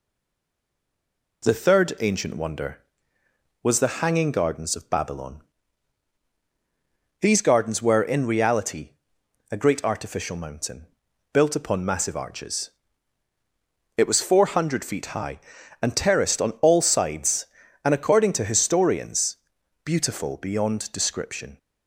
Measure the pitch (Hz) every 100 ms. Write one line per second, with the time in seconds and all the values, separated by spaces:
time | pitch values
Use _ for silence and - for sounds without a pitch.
0 | _ _ _ _ _ _ _ _ _ _
1 | _ _ _ _ - 113 - 196 185 -
2 | 110 95 - - 80 76 71 - _ _
3 | _ _ _ _ _ _ 120 117 127 -
4 | 165 165 156 113 82 76 80 82 - 80
5 | 76 69 65 71 _ _ _ _ _ _
6 | _ _ _ _ _ _ _ _ _ _
7 | _ _ 202 214 - 120 110 104 117 110
8 | - 143 123 110 113 117 - 82 - _
9 | _ _ _ _ _ 104 143 139 - 104
10 | - 95 - 87 80 76 - 65 78 _
11 | _ _ _ 139 151 151 - 95 92 92
12 | - 78 65 - - - - _ _ _
13 | _ _ _ _ _ _ _ _ _ -
14 | 110 110 - 190 196 175 165 123 - 98
15 | - - 71 69 - - - - 123 -
16 | 196 180 104 - 113 - 156 170 165 -
17 | 85 78 - - - _ _ _ 143 143
18 | - 214 208 - 104 110 - 175 175 85
19 | 58 - - - _ _ _ _ - 165
20 | - - 76 - 95 104 107 107 - 95
21 | - - - - 69 73 _ _